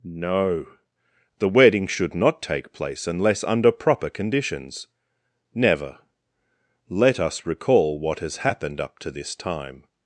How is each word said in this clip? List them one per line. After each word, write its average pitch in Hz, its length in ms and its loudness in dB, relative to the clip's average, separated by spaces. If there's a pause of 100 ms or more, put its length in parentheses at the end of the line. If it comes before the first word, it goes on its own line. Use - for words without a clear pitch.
No! 87 600 -2 (720)
The 98 100 2
wedding 104 380 6
should 82 260 -2
not 117 280 2
take - 320 -6
place 71 340 -8
unless 95 360 0
under 113 280 4
proper - 380 -2
conditions! 101 800 -6 (680)
Never! 80 460 2 (880)
Let 117 300 2
us 82 260 -4
recall 80 540 2
what 78 200 -4
has 80 180 -8
happened 76 440 -4
up - 180 -10
to 80 120 -8
this 71 240 -12
time. 69 500 -10 (200)